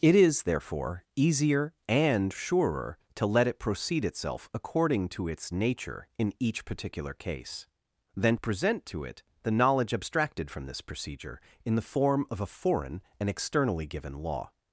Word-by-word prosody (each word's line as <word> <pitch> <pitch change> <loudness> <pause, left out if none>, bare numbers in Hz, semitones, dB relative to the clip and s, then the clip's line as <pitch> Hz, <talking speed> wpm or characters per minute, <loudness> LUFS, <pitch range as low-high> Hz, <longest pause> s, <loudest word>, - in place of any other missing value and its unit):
It 160 +3 +9
is, 175 -7 +8
therefore, 85 +2 -3
easier 150 +1 +3
and 110 -6 +4
surer 80 - 0 0.2
to 105 - 0
let 120 +4 +5
it 120 - -2
proceed 150 - -1
itself - - -4
according 145 - +1
to 95 -1 -5
its 80 +1 -6
nature 110 +8 -2
in 105 -4 0
each 115 -3 -1
particular - - -7
case, - - -8 0.5
than 115 0 +4
present 110 -5 0
to - - -7
it - - -11 0.2
the 110 - -1
knowledge 125 0 +4
abstracted 150 - -1
from 70 -3 -9
this 65 - -8
procedure 70 -3 -9 0.2
in 110 - +1
the 115 -1 -1
form 140 0 +3
of 115 -4 -6
a 100 - -2
foreign 85 0 -1 0.2
and 100 -1 0
externally 110 - 0
given 70 -1 -9
law. 75 0 -5
115 Hz, 160 wpm, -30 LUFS, 90-140 Hz, 0.5 s, It